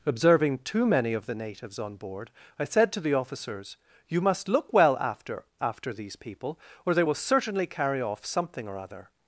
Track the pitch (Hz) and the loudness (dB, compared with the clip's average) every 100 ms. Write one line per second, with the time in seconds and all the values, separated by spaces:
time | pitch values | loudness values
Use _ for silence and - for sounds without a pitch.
0 | - 117 165 170 151 131 - 220 240 151 | -2 2 6 6 4 0 -2 0 4 2
1 | 117 113 101 110 110 101 110 101 107 101 | 2 -2 -4 -8 -8 -10 -12 -10 -10 -10
2 | 101 95 113 _ - - 143 220 214 208 | -10 -10 -12 _ -20 -8 0 4 4 2
3 | 156 139 127 131 - 104 98 - _ _ | 0 0 -2 -10 -10 -10 -12 -20 _ _
4 | _ 165 196 180 - 247 - 220 156 131 | _ 0 2 0 0 -2 4 6 6 6
5 | 131 104 - 113 _ _ 131 - 131 107 | -4 -6 -10 -10 _ _ -6 -4 -10 -8
6 | 101 - 117 98 127 160 - - - 170 | -12 -12 -14 -10 -10 -10 -18 -8 0 2
7 | 160 147 - 269 220 196 180 - 139 135 | 2 0 2 0 2 -4 -4 -2 -2 0
8 | 117 104 - 185 170 - 107 98 95 92 | -4 -6 -4 -4 -4 -8 -8 -10 -10 -16
9 | 92 _ | -18 _